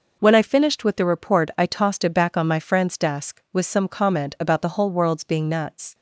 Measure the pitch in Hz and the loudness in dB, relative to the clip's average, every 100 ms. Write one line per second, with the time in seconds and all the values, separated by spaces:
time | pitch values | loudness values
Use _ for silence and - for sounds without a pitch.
0 | _ _ 208 220 214 277 294 - 214 202 | _ _ 4 6 4 2 2 0 -2 0
1 | 180 170 - 185 160 - 180 - 202 - | -2 -2 0 0 0 -2 -4 0 -2 0
2 | 175 170 175 180 160 160 - 185 185 - | 0 0 0 0 0 -2 0 0 0 -2
3 | 160 143 - - _ 185 180 208 190 - | -4 -4 -10 -16 _ -4 -2 -2 -2 0
4 | 202 170 139 - 165 160 170 170 202 175 | 0 0 -4 -6 -2 0 -2 -2 -2 0
5 | 170 160 - 160 156 160 151 - - - | 0 -2 -4 -4 -2 -4 -6 -10 -20 -18